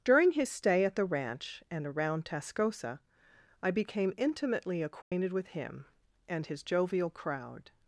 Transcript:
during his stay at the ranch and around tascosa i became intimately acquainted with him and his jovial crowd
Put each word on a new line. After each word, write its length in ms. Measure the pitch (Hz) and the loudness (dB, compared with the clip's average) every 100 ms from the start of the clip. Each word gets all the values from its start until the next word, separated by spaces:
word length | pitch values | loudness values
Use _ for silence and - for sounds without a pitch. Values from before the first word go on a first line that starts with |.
during 280 | - 269 359 | 8 8 8
his 180 | 311 262 | 4 0
stay 340 | - 214 180 | 2 4 6
at 120 | 190 | 4
the 100 | 190 | 2
ranch 580 | 190 147 123 120 - - - | 0 0 -2 -6 -10 -12 -8
and 160 | 165 | -6
around 400 | 143 143 156 160 | -4 -2 0 0
tascosa 760 | 160 156 - - 220 214 120 135 _ _ _ - _ _ | -2 -6 -4 0 0 0 -8 -8 _ _ _ -20 _ _
i 80 | 185 | -2
became 440 | 185 208 214 190 - | 0 -2 0 -2 0
intimately 640 | 277 302 277 226 - 175 | -2 0 -2 -2 -2 -2
acquainted 500 | 151 - - 180 185 | -4 -6 -4 -2 0
with 180 | 185 185 | -2 -4
him 360 | 165 117 135 139 _ _ _ - | -8 -8 -10 -16 _ _ _ -6
and 200 | 165 156 | -6 -4
his 160 | 147 | -8
jovial 480 | - 175 180 185 175 | -2 0 2 0 -2
crowd 640 | - 160 139 120 123 - _ | -4 -6 -6 -8 -14 -18 _